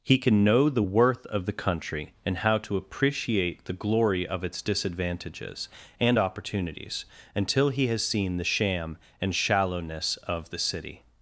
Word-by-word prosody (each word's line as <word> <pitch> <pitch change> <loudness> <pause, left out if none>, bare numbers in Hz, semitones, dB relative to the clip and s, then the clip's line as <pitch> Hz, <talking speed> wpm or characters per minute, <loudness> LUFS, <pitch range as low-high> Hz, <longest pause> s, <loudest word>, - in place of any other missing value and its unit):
He 135 - +6
can 120 -6 +4
know 120 +8 +6
the 130 -6 +1
worth 115 +5 +3
of 105 -4 -4
the 105 - -1
country 80 -6 -4
and 95 -2 -2
how 110 +3 +3
to 100 -2 -3
appreciate 105 -4 -1
the 90 - -5
glory 105 -2 +1
of 95 0 -5
its 90 - -4
disadvantages 90 -4 -4 0.3
and 120 -1 +5
opportunities 95 -5 -3 0.3
until 135 +8 +3
he 135 -1 +1
has 110 -1 0
seen 100 -6 0
the 85 - -3
sham 90 -6 0 0.2
and 95 -1 -1
shallowness 90 -5 +1
of 85 -3 -6
the - - -7
city. - - -3
100 Hz, 160 wpm, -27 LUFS, 90-110 Hz, 0.3 s, He